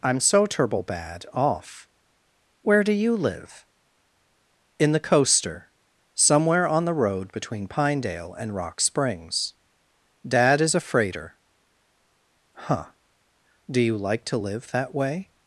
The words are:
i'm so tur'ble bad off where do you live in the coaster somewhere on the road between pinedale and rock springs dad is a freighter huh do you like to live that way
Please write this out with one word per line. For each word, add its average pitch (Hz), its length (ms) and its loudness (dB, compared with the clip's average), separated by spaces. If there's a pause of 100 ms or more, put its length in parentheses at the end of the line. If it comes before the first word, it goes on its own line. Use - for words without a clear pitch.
i'm 131 160 0
so 202 260 4
tur'ble 113 380 0
bad 82 500 -10
off 123 560 -2 (720)
where 208 220 4
do 208 80 2
you 220 240 2
live 123 500 -4 (1120)
in 151 120 4
the 156 80 2
coaster - 720 0 (420)
somewhere 160 540 4
on 156 180 0
the 170 80 -2
road 98 380 0
between 104 360 -8
pinedale 117 680 -2
and 107 220 -8
rock 87 260 -6
springs 92 720 -2 (760)
dad 127 340 4
is 160 140 0
a 175 40 2
freighter 90 580 -2 (1160)
huh - 380 -4 (800)
do 127 100 0
you 113 160 2
like 101 300 -2
to 131 120 -4
live 104 360 -6
that 127 220 -4
way 143 360 -4 (160)